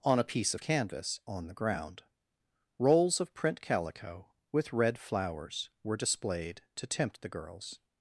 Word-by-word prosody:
On 135 -2 +6
a 120 - +5
piece 115 -4 +1
of - - -6
canvas 140 - -1
on 90 -4 -7
the 90 - -14
ground, 110 -2 -3 0.7
rolls 165 +8 +7
of 180 -2 -3
print 160 0 0
calico 85 +2 -4 0.2
with 150 +1 +1
red 115 0 +3
flowers, 95 -7 -4
were 110 0 -2
displayed 85 -8 -1
to - - -6
tempt - - -2
the - - -7
girls. - - -10
110 Hz, 155 wpm, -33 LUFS, 90-140 Hz, 0.7 s, rolls